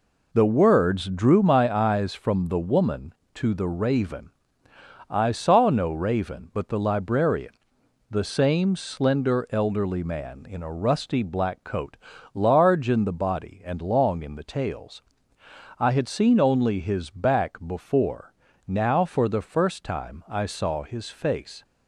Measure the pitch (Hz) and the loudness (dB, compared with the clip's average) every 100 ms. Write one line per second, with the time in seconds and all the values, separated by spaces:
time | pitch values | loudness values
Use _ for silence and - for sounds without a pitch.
0 | _ _ _ 113 107 117 214 165 87 95 | _ _ _ 2 4 6 6 6 4 0
1 | 90 92 113 190 185 131 123 104 110 104 | -4 0 4 6 6 4 2 2 0 0
2 | 98 - - 98 87 87 87 120 160 69 | -2 -4 -2 0 0 -2 0 0 0 -4
3 | 73 _ _ - 120 95 92 87 113 131 | -12 _ _ -4 -4 -2 -4 -2 0 0
4 | 92 73 71 _ _ _ _ - - - | -2 -8 -16 _ _ _ _ -20 -20 -20
5 | - 101 117 113 - 202 240 123 85 78 | -6 -2 0 0 4 4 4 2 0 -2
6 | 95 120 92 65 76 104 - 107 104 104 | -2 -2 -4 -10 -8 -8 -4 -2 0 -2
7 | 92 123 160 90 64 _ _ _ _ _ | -2 0 0 -2 -6 _ _ _ _ _
8 | _ 104 101 - 139 160 185 185 - - | _ -4 -2 0 2 2 0 -2 -6 -2
9 | 131 139 131 123 - 110 107 104 98 90 | 0 2 0 0 0 -2 0 0 -2 -2
10 | 85 80 65 - - 90 82 82 107 151 | -4 -6 -8 -14 -14 -10 -10 -4 -2 -2
11 | - 135 95 92 92 92 - 92 71 - | -2 -4 -2 -2 -4 -6 -8 -6 -6 -14
12 | - - - 98 107 143 180 180 123 117 | -20 -20 -14 -2 4 6 4 2 0 0
13 | 98 85 95 92 - 92 90 87 87 123 | 0 -2 -2 -4 -8 -16 -10 -8 -2 2
14 | 123 85 76 73 - 139 127 62 - - | 2 -2 -8 -12 -10 -6 -6 -8 -14 -20
15 | _ _ _ _ - - - - 120 131 | _ _ _ _ -20 -20 -20 -2 0 0
16 | 123 - 220 233 135 131 120 98 85 95 | -2 2 4 6 4 4 2 0 -2 -4
17 | 82 87 123 131 85 - 82 90 - 139 | -4 -2 0 0 -2 -8 -10 -10 0 0
18 | 95 58 - _ _ _ - 95 113 143 | 0 -4 -16 _ _ _ -4 0 2 0
19 | 180 - 117 107 - 160 185 - - 85 | 0 0 0 0 -2 -2 -2 -2 -8 -8
20 | 64 80 - 104 101 - 90 78 73 117 | -8 -16 -8 -4 -4 -4 -4 -4 -6 -10
21 | - - 156 98 - - _ _ | -12 -6 -4 -4 -8 -20 _ _